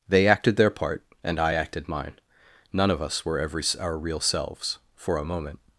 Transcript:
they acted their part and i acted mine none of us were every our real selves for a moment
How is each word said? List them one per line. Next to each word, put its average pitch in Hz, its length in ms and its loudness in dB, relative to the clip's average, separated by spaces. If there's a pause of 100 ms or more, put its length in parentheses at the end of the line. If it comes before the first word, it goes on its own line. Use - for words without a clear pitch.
they 95 200 6
acted 104 280 4
their 107 160 6
part - 320 -6 (200)
and 82 160 -2
i 80 140 2
acted 80 360 -4
mine 73 260 -6 (580)
none 98 180 4
of 78 120 0
us - 240 -6
were 80 120 -2
every 76 260 -4 (160)
our 82 180 -4
real 80 240 -4
selves - 560 -4 (180)
for 85 220 -2
a 73 80 -4
moment 78 340 -6 (200)